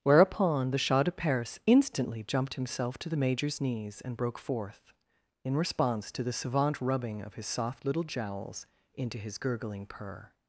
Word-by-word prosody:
whereupon 150 -3 +6
the 140 - +1
Shah 135 0 +4
de 180 - +1
Perse 130 -10 -1
instantly 180 - +5
jumped 135 +4 -1
himself 125 -1 -3
to 165 - -6
the 165 - -1
Major's 135 +2 0
knees 110 -6 -4
and 125 -2 -7
broke 120 0 -3
forth, 110 -7 -7 0.5
in 130 +1 -1
response 125 - 0
to 125 - -4
the 125 - -2
savant 140 +4 +1
rubbing 125 -5 -2
of 105 +1 -12
his 110 - -9
soft 120 +3 -3
little 145 +5 0
jowls, 110 -10 -6 0.3
into 120 -2 -5
his 105 -1 -7
gurgling 110 -6 -4
purr. - - -13
130 Hz, 170 wpm, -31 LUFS, 115-140 Hz, 0.5 s, whereupon